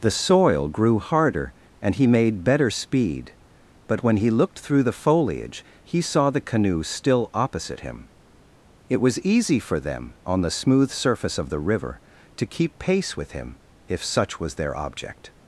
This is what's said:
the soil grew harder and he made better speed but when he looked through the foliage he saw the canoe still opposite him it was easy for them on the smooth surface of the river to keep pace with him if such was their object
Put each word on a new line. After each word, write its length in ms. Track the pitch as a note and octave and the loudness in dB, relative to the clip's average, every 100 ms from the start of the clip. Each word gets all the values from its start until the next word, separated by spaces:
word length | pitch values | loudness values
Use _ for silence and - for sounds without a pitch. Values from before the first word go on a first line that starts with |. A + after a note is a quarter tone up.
the 100 | A2 | 0
soil 560 | - - F#3 F3 D2+ D2 | 0 2 4 6 2 -2
grew 300 | D#2 A2+ A2 | 0 2 2
harder 560 | - D#3+ D#3 D2+ C2+ - - - | 2 2 2 0 -8 -12 -20 -6
and 140 | G#2 | -4
he 140 | G#2 B2+ | 2 4
made 360 | A#2+ A2+ G#2+ | 4 4 0
better 280 | F2 C#3+ B2+ | 0 2 2
speed 640 | - - C3+ G#2 C2+ B1+ - - - - - | -2 -4 0 0 -4 -10 -20 -20 -20 -20 -20
but 180 | - A2 | -4 0
when 140 | A#2 G#2+ | 2 2
he 140 | A#2 | 2
looked 260 | A2+ F#3 - | 2 0 -2
through 240 | - C#3+ | 0 2
the 180 | B2 - | 2 0
foliage 640 | D#3 E3 B2+ C2+ A1+ - - - | 2 2 0 -4 -10 -14 -20 -20
he 180 | - E3+ | -4 -2
saw 300 | E3 D#3+ C#3 | 0 2 2
the 100 | C3+ | 0
canoe 400 | - A2+ G2+ E2+ | -2 0 2 0
still 480 | D#2 - C#3 B2+ A2+ | -2 -4 0 0 0
opposite 460 | G#2 C3 E2 - - | -4 -4 -4 -8 -10
him 280 | C2+ A#1 - - - - - - _ _ _ | -10 -12 -18 -20 -20 -20 -20 -20 _ _ _
it 100 | A#2+ | 0
was 220 | B2+ - | 2 0
easy 380 | F#3+ A3+ A3 B2+ | 2 2 2 0
for 200 | - E2 | 0 -4
them 360 | C#2+ B1 B1 - | -2 -6 -10 -12
on 160 | - F#2 | -2 0
the 100 | E2+ | 0
smooth 380 | - - C3+ C3+ | 0 2 4 4
surface 480 | - C3+ A2+ F2 - | 0 -2 0 -4 -4
of 120 | D2 | -4
the 100 | D2+ | -4
river 400 | D#2 G#2+ C2 - - - - - | 0 -2 -2 -12 -18 -20 -20 -8
to 80 | |
keep 340 | A2 - E3 - | -6 -2 -4 -2
pace 380 | - F#3+ - - | -2 -2 -2 -8
with 160 | - | -10
him 260 | C#2 A#1+ B1 _ - - | -10 -12 -16 _ -20 -6
if 140 | F2+ | -6
such 360 | - - G2+ - | -2 0 -2 -4
was 160 | E2 | -6
their 200 | - D2 | -4 -6
object 580 | C#2 D2 - - - - - | -4 -8 -10 -14 -16 -20 -20